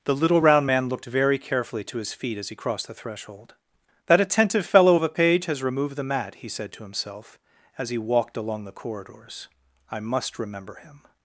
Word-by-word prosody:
The 140 - +1
little 165 +4 +3
round 150 -3 +6
man 130 -1 +1
looked 130 0 -6
very 135 +3 +2
carefully 125 -6 -4
to 120 - -8
his 110 -3 -5
feet 115 -5 -6
as 100 - -7
he - - -12
crossed - - -4
the - - -12
threshold. - - -13 0.5
'That 170 +2 +7
attentive 200 0 +2
fellow 185 -3 +8
of 170 - +3
a 160 - +1
page 170 +3 +3
has 150 -5 -4
removed 140 +2 -3
the 140 - -5
mat,' 135 -7 -4
he 115 - -13
said 105 -1 -6
to 110 - -14
himself, 100 -1 -8 0.4
as 125 -3 -5
he 120 - -3
walked 120 +1 -1
along 110 -1 -6
the 100 - -14
corridors. 105 -5 -11 0.4
'I 110 - -7
must 120 +4 -4
remember 100 -4 -9
him.' 145 -3 -21
130 Hz, 210 wpm, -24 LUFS, 110-155 Hz, 0.5 s, fellow